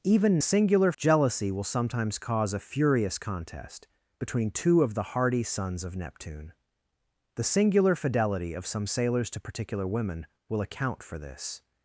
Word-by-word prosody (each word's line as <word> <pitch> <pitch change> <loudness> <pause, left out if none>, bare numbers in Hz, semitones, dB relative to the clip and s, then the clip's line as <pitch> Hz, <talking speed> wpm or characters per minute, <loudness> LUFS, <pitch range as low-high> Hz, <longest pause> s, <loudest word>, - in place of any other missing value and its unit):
Even 205 -2 +5
singular, 195 +1 +4
jealousy 140 -10 +3
will 100 +1 -4
sometimes 115 -1 -2
cause 110 -4 -2
a - - -2
furious 130 -5 +1
contest 90 -6 -10 0.3
between 115 -3 -2
two 170 - +4
of 120 -8 +1
the 105 - -1
hardy 125 +3 0
sons 95 -4 -4
of 90 0 -9
Neptune. 80 -2 -11 0.8
The 115 - -3
singular 195 - +4
fidelity 105 - -1
of 90 +1 -9
some 105 -2 -4
sailors 120 +1 0
to - - -7
particular 105 -4 -6
women 95 -6 -4 0.2
will 110 -1 -2
account - - -5
for 80 - -11
this. 70 -3 -9
110 Hz, 150 wpm, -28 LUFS, 95-145 Hz, 0.8 s, Even